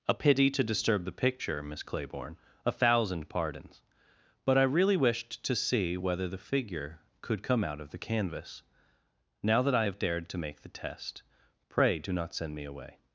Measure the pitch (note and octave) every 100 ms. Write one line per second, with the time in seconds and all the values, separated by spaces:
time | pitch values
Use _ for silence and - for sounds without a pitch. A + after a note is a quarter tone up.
0 | - A#2 D3 C3+ C3+ C3+ A2 G#2+ - G#2
1 | F2+ - B2+ - - D2 D2 D2+ - E2
2 | C#2+ C#2+ C2 D#2+ _ _ - - A#2+ A#2+
3 | G#2 F2 D2+ F#2 D#2+ D#2 D#2 - _ _
4 | _ _ _ _ - C3+ C3+ D3+ G3 F#3+
5 | B2+ A2+ - - - A#2+ - A#2 F2 F2+
6 | F2+ F2+ F#2 F#2 - C#3 A2+ E2 D2 E2
7 | _ _ - G#2 - B2 E2 D2 D2 -
8 | - A2+ F#2+ D2+ - - _ _ _ _
9 | _ _ _ _ G#2 A2+ C3 B2 G#2+ F#2
10 | F#2 E2+ E2+ F2+ D#2 - - - D2 C#2
11 | - - _ _ _ _ _ - C3 E2+
12 | E2+ F2+ E2+ - D#2+ D2+ C#2+ C#2+ C#2 -
13 | _